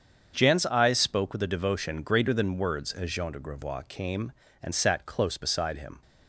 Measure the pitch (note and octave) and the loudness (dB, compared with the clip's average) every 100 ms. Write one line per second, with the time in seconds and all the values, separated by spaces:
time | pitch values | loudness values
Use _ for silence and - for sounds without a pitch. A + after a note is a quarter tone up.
0 | _ _ _ - C3 E3+ - A#2+ A#2+ B2 | _ _ _ 4 6 6 2 4 4 4
1 | - G#2 G2 G#2+ G2 F2+ F#2+ G2 - D#2 | 2 0 0 -2 -2 0 0 0 -2 -6
2 | D2 A2+ A#2+ A2+ G2 F2+ F#2+ D2+ D2 - | 2 2 4 2 0 0 0 -2 -6 -6
3 | F2 F2+ E2+ C#2+ C#2+ C#2+ C#2+ C2 - - | -4 -4 -4 -6 -10 -8 -6 -8 -10 -6
4 | F#2 F#2+ A#2 - _ _ - - G#2 F2 | -4 -4 -6 -10 _ _ -6 0 2 0
5 | - - F#2+ - - - E2 D2 C2 - | -4 0 0 0 -4 -2 -2 -4 -10 -16
6 | _ _ | _ _